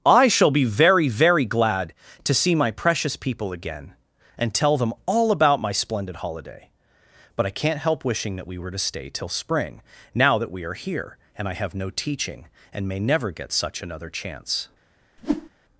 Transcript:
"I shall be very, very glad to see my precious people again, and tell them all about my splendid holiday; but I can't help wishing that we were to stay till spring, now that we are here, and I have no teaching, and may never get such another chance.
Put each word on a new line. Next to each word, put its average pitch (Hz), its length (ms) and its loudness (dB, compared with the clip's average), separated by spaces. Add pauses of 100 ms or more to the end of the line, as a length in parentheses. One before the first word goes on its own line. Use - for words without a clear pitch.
"I 226 240 8
shall 175 200 4
be 139 160 4
very, 151 440 4
very 147 360 4
glad 104 480 0 (300)
to 143 100 0
see 175 220 2
my 135 160 2
precious 156 440 0
people 107 360 -4
again, 80 420 -10 (420)
and 113 180 -2
tell 151 240 2
them 117 160 0 (120)
all 226 260 2
about 147 280 4
my 104 120 -2
splendid 98 460 -4
holiday; 80 520 -10 (640)
but 107 100 0
I 98 60 -2
can't 151 280 -2
help 160 240 -2
wishing 110 340 -2
that 92 100 -10
we 90 100 -10
were 90 140 -8
to 95 80 -6
stay 69 320 -6
till - 180 -8
spring, 92 540 -6 (320)
now 123 240 4
that 107 120 -4
we 90 120 -8
are 85 100 -6
here, - 460 -8 (160)
and 101 120 -4
I 92 60 -4
have 92 220 -6
no 95 160 -4
teaching, 92 560 -6 (260)
and 98 140 -4
may 95 120 -4
never 123 300 0
get 76 220 -10
such - 320 -4
another 82 260 -10
chance. - 600 -8 (1120)